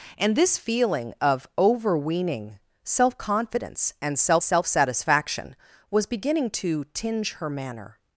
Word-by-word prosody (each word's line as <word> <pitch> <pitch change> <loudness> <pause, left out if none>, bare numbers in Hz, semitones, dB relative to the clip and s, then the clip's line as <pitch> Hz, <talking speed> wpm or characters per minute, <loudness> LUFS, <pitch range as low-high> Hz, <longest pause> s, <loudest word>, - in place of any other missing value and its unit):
And 210 +3 +2
this 360 +6 +5
feeling 230 - -1
of 135 -2 +2
overweening 170 - 0 0.2
self 250 0 +2
confidence 220 +3 -2
and 145 -1 -3
self 165 +4 +4
self 170 0 +2
satisfaction 145 +1 +1 0.3
was 210 0 +2
beginning 255 +2 -1
to 160 -7 -3
tinge 225 -2 -3
her 155 -3 -7
manner. 120 -6 -10
175 Hz, 125 wpm, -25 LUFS, 140-225 Hz, 0.3 s, this